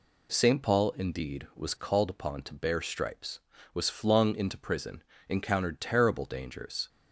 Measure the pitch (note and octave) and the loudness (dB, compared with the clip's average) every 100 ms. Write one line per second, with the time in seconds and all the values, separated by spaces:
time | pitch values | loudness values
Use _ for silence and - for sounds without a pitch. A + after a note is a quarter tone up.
0 | _ _ _ - A#2+ C#3 - G2+ G#2 - | _ _ _ 2 4 4 4 4 4 0
1 | F#2+ E2 D#2 C#2 D#2 - D#2+ - - G2+ | -4 -2 -4 -6 -10 -10 -8 -6 0 2
2 | G#2 - D2+ C#2+ - C#2+ D#2+ E2 - - | 2 -2 -6 -6 -10 -4 -2 -2 -4 -4
3 | B1+ - - - _ - - F2+ - - | -4 -6 -14 -16 _ -20 -8 -4 -4 -2
4 | G#2+ A2 A2 G#2+ G2 - - D#2+ - F2 | 4 6 6 2 -4 -4 -4 -4 -4 -12
5 | _ - - F#2+ - G2 F2+ D#2 - A#2 | _ -20 -4 -4 0 0 0 -6 0 4
6 | A#2 C#2+ C2+ C2 C2 - A#1 - - _ | 4 2 -6 -8 -8 -10 -10 -10 -10 _
7 | _ | _